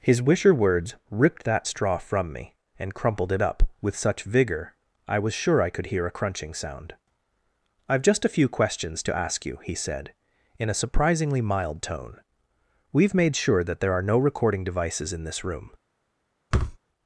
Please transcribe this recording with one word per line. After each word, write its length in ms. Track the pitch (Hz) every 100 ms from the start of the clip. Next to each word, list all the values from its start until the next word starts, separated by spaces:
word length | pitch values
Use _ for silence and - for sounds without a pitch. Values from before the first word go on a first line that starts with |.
His 200 | - 120
wisher 320 | 127 180 202
words 420 | 147 101 87 85 - _
ripped 320 | 104 156 -
that 240 | - 110 -
straw 320 | - 101 87
from 340 | - 101 85
me 220 | 65 - _ _ _
and 140 | 95
crumpled 400 | - 120 104 92
it 80 | 98
up, 260 | 98 - - _
with 160 | 104 -
such 260 | 110 -
vigor 500 | 98 120 120 78 85 _ _ _ -
I 100 | 104
was 140 | 107
sure 280 | - - 151
I 80 | 90
could 180 | - -
hear 180 | 95 87
a 60 |
crunching 420 | - 87 82 78
sound. 400 | 82 78 69 80 - _ _ _ _ _ _ _ _ -
"I've 140 | 135
just 200 | 165 208
a 120 | 220 -
few 120 | 135
questions 560 | - 107 - 87 80
to 140 | - 90
ask 280 | 82 - -
you," 140 | 62
he 140 | - 85
said, 380 | - 69 - _ _ _ _ _
in 120 | 110
a 100 | 101
surprisingly 640 | 127 - 151 165 151 135
mild 400 | 110 98 82 78
tone. 400 | - 80 58 - _ _ _ _ _ _ _
"We've 200 | 139 202
made 220 | 190 165 139
sure 260 | - 95
that 200 | 87 82
there 100 | 95
are 100 | 92
no 160 | 98 117
recording 460 | 139 - 113 98
devices 480 | 90 90 85 - 78
in 140 | 85 80
this 180 | -
room. 260 | 92 82 - _ _ _ _ _ _ _ _ - - - _ _